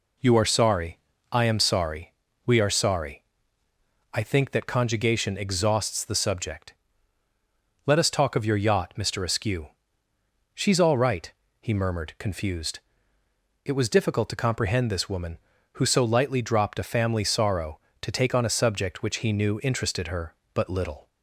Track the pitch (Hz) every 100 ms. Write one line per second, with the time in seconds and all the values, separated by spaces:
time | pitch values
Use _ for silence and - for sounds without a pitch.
0 | _ _ 127 113 107 - 113 95 82 -
1 | _ _ _ 120 117 107 - 101 82 78
2 | 92 _ _ _ - 117 101 - 107 92
3 | 76 73 _ _ _ _ _ _ _ _
4 | _ - 107 139 135 113 - 127 120 110
5 | 113 113 - 95 98 90 107 110 - -
6 | - 107 107 92 - 80 - _ _ _
7 | _ _ _ _ _ _ _ _ - 151
8 | 160 - 139 131 107 104 104 101 85 -
9 | 98 - 90 - 113 87 76 _ _ _
10 | _ _ _ _ _ - - 180 165 135
11 | 127 92 - _ _ _ - 101 95 87
12 | 78 - 107 85 101 85 80 - _ _
13 | _ _ _ _ _ _ - 135 120 190
14 | 175 127 110 - 120 113 87 123 120 92
15 | - 95 85 82 _ _ _ - 131 143
16 | 120 120 139 131 110 110 104 - 101 120
17 | 113 110 101 - 104 92 78 - _ _
18 | - - 127 127 113 - 120 101 95 -
19 | 107 - 117 104 104 107 135 123 107 -
20 | 82 90 82 _ _ - 107 92 85 71
21 | _ _